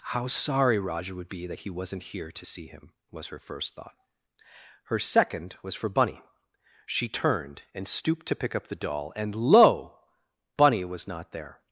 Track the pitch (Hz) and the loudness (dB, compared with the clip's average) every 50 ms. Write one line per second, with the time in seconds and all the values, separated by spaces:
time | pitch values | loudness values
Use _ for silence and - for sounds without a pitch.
0 | - - - 123 123 127 - - - - 139 135 139 127 113 104 95 92 82 85 | -8 -4 -4 -2 -2 0 0 0 0 0 2 4 4 4 4 2 0 -2 -4 -4
1 | 92 95 92 92 90 - 95 87 87 87 85 - - 101 87 87 92 - 101 92 | -4 -6 -8 -8 -8 -8 -8 -8 -6 -6 -8 -8 -8 -6 -4 -4 -4 -4 -6 -8
2 | - - - 98 82 80 - - - - - 90 80 78 - - - - _ _ | -8 -10 -8 -8 -8 -8 -10 -8 -6 -6 -6 -6 -8 -14 -16 -18 -20 -20 _ _
3 | _ _ - 80 76 - 76 71 _ - 78 71 - - _ - - - _ _ | _ _ -12 -10 -10 -10 -12 -14 _ -10 -8 -8 -8 -8 _ -10 -16 -16 _ _
4 | _ _ _ _ _ _ _ _ _ - - - - - - _ _ - 117 107 | _ _ _ _ _ _ _ _ _ -20 -20 -20 -20 -20 -20 _ _ -2 -2 -2
5 | - - - - - - - 85 80 90 - - - 98 - - - 104 98 135 | 0 4 4 4 4 4 -4 -8 -8 -10 -14 -12 -10 -10 -6 -4 -6 0 4 4
6 | 127 101 - - - _ _ _ _ _ _ _ _ _ _ _ _ - - - | 2 2 0 -12 -20 _ _ _ _ _ _ _ _ _ _ _ _ -6 -4 -4
7 | 123 113 - - - 156 120 87 71 71 71 - - _ _ 95 98 - - - | -4 -4 -4 0 0 2 2 0 -2 -8 -14 -18 -20 _ _ -8 -4 -2 -2 0
8 | - 160 165 160 - - 151 - - 120 - 104 - - 101 82 - 82 73 73 | 0 0 -2 -2 -2 -4 -4 -2 -2 -4 -4 -6 -6 -6 -8 -6 -4 -4 -4 -4
9 | 73 78 - 110 107 107 104 110 117 131 180 233 233 143 98 76 65 - - _ | -6 -6 -6 -6 -6 -4 -4 -2 4 8 10 10 10 10 8 2 -6 -12 -18 _
10 | _ _ _ _ _ _ _ _ _ _ _ - 147 143 123 98 92 87 90 87 | _ _ _ _ _ _ _ _ _ _ _ 6 6 6 6 2 -2 -4 -6 -8
11 | - 101 90 82 90 _ - 85 76 71 - _ _ _ | -6 -8 -8 -8 -8 _ -10 -10 -10 -10 -16 _ _ _